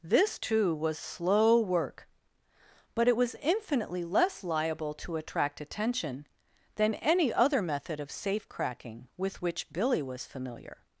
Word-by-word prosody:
This, 385 - +3
too, 220 -6 +2
was 155 0 -2
slow 210 +9 +4
work; 180 -6 -1 0.9
but 235 +1 +3
it 245 - +7
was 245 +1 +1
infinitely 285 - -1
less 215 - +2
liable 155 -2 -1
to 165 +2 -7
attract 150 -2 -2
attention 155 - -3 0.5
than 215 0 +2
any 320 -4 +3
other 265 +2 +4
method 150 -2 -3
of 145 -1 -7
safe 205 +1 -3
cracking 120 -1 -6
with 190 0 -4
which 175 -1 -3
Billy 225 - +1
was 130 -2 -6
familiar. 130 -3 -10
180 Hz, 140 wpm, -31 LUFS, 150-230 Hz, 0.9 s, it